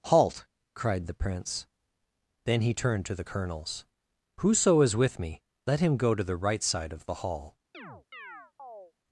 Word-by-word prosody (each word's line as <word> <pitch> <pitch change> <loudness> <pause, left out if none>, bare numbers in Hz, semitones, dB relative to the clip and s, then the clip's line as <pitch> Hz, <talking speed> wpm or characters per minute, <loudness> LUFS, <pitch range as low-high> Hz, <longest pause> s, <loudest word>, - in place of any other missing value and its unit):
"Halt!" - - +5 0.3
cried 90 -3 -2
the 85 - -8
prince. 90 -1 -5 0.8
Then 115 0 +2
he 120 +1 +2
turned 115 -5 -1
to 100 - -5
the 90 -2 -8
colonels: 85 -4 -7 0.5
"Whoso 190 -4 +6
is 125 -7 +5
with 130 +2 +2
me, 80 -4 -8 0.2
let 140 +3 +2
him 165 -6 +3
go 115 -1 +3
to 105 -1 -1
the 90 -1 -4
right 100 +4 -1
side - - 0
of - - -15
the - - -7
hall!" - - -7
105 Hz, 160 wpm, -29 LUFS, 90-130 Hz, 0.8 s, Whoso